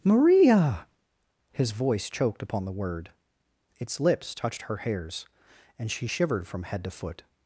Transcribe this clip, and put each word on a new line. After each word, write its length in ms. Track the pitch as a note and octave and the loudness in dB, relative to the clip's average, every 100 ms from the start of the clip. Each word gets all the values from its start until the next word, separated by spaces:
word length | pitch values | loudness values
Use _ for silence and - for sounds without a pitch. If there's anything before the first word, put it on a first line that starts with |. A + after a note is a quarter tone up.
"Maria!" 840 | F#3+ A3 D#4+ F#4+ D#4 G#3+ D3+ F2+ - _ _ _ _ _ _ | 4 6 6 8 8 6 4 -2 -10 _ _ _ _ _ _
His 200 | - B2 | -2 -2
voice 380 | G#2 C3+ G#2+ - | 0 0 0 -4
choked 320 | - B2+ - | -2 -2 -2
upon 240 | G#2 G#2+ | -6 -4
the 60 | F#2+ | -4
word, 400 | F#2+ F#2+ E2+ E2+ _ _ _ _ _ _ _ | -6 -4 -6 -10 _ _ _ _ _ _ _
its 200 | B2 - | -12 -2
lips 360 | D#3 D3 - | 0 0 -4
touched 280 | - A#2 - | -8 -8 -8
her 140 | - G#2+ | -10 -6
hairs, 480 | A#2+ G2 D#2+ - - _ _ _ _ - | -4 -6 -6 -12 -16 _ _ _ _ -10
and 140 | A2+ | -10
she 160 | - | -6
shivered 420 | A#2+ - E3+ G#2 F2+ | -8 -2 -2 -2 -4
from 180 | F#2+ | -10
head 180 | F2+ G2 | -6 -6
to 60 | F2+ | -8
foot. 320 | - E2+ D#2 _ _ | -10 -12 -12 _ _